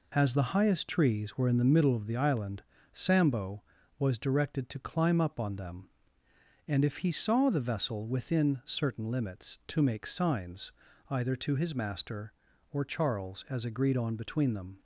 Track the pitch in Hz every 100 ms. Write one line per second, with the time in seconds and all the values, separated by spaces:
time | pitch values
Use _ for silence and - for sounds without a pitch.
0 | _ 147 139 131 123 190 214 185 - -
1 | 139 107 107 - 127 120 123 156 147 120
2 | 104 117 147 123 98 98 _ _ _ -
3 | - 185 165 117 95 104 _ _ _ _
4 | 139 120 139 139 143 - 123 135 - 165
5 | 165 170 160 - 104 98 90 90 98 _
6 | _ _ _ _ _ _ - 139 143 -
7 | 185 - - 240 277 175 120 107 - 110
8 | 110 127 - 165 147 135 - - 143 -
9 | 110 127 104 87 - - - 160 139 107
10 | - - 175 120 87 92 - _ _ _
11 | _ 131 123 127 - 139 170 135 104 98
12 | - 107 107 _ _ _ _ 143 139 -
13 | 151 104 95 98 - 127 117 113 135 127
14 | 117 110 113 - 139 104 92 95